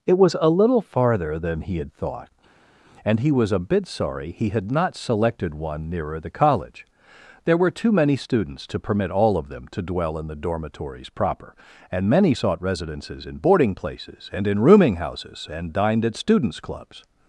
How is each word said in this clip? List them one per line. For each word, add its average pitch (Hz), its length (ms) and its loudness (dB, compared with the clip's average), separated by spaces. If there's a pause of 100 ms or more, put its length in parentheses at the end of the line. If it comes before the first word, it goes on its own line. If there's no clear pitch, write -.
It 180 100 4
was 185 240 6
a 160 80 4
little 214 320 4
farther 107 560 0
than 82 240 -2
he 82 160 -4
had 69 160 -8
thought, - 360 -8 (720)
and 107 180 2
he 151 100 2
was 117 200 4
a 98 80 2
bit 180 280 0
sorry 73 440 -6
he 110 180 -2
had 101 220 -2
not 160 240 0
selected 107 600 -2
one 78 340 -6
nearer 80 300 -6
the 85 100 -10
college. 110 560 -2 (600)
There 165 120 2
were 175 140 2
too - 200 0
many 147 240 4
students 95 520 -2
to 101 120 -6
permit 101 300 -2
all 98 280 2
of 73 100 -4
them 64 220 -14
to - 120 -6
dwell 85 360 -4
in 78 100 -8
the 78 80 -8
dormitories 73 760 -8
proper, - 460 -4 (360)
and 95 180 0
many 160 260 4
sought 92 280 -2
residences 82 680 -6
in 71 100 -10
boarding 151 380 4
places - 580 -12
and 101 140 -4
in 101 120 0
rooming 147 380 8
houses, - 520 -10
and 80 260 -10
dined 107 300 2
at 113 120 -2
students' 156 440 0
clubs. - 440 -14 (240)